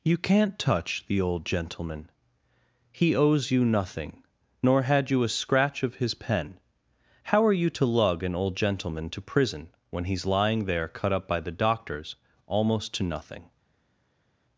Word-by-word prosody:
"You 170 +1 +3
can't 200 +3 +3
touch 90 - -1
the 100 -1 0
old 90 -3 -2
gentleman. 85 -2 -5 0.8
He 165 +5 +2
owes 145 -2 +3
you 130 -1 +4
nothing, 105 -6 -2 0.4
nor 130 +1 +5
had 140 0 +2
you 130 -2 +3
a 115 - +1
scratch 135 +5 +1
of 125 -2 -2
his 120 -3 -2
pen. - - -4 0.7
How 210 +2 +4
are 215 - +6
you 170 -3 +1
to 140 - 0
lug 110 -8 +2
an 90 -1 -2
old 95 +1 -2
gentleman 90 -6 -3
to 100 - -8
prison 100 - -1 0.2
when 85 +1 -5
he's 95 -1 -3
lying 105 +3 +1
there 85 -3 -1
cut 100 +4 -3
up 95 0 -2
by 85 - 0
the 85 +2 -8
doctors 100 -6 -2 0.3
almost 110 +2 0
to - - -1
nothing? 80 -5 -8
105 Hz, 165 wpm, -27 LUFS, 90-130 Hz, 0.8 s, are